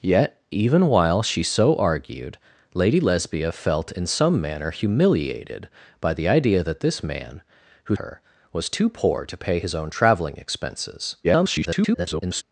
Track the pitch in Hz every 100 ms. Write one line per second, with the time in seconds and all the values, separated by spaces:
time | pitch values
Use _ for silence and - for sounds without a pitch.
0 | 92 92 143 _ _ 98 113 160 175 107
1 | 82 92 113 - 80 - 117 - 95 78
2 | - - 64 - _ _ _ 90 92 165
3 | 123 87 - 82 80 - 95 78 - -
4 | 87 - 160 156 76 76 76 - 104 110
5 | 196 110 69 58 58 55 - - - _
6 | 85 80 82 143 127 95 87 80 151 -
7 | 82 69 62 62 _ _ _ _ - 107
8 | - - _ _ _ 85 - - 220 -
9 | 92 71 - - - 87 87 82 78 -
10 | 113 101 80 - - - 65 - - -
11 | - - 85 156 190 - - 82 107 -
12 | 87 92 90 - -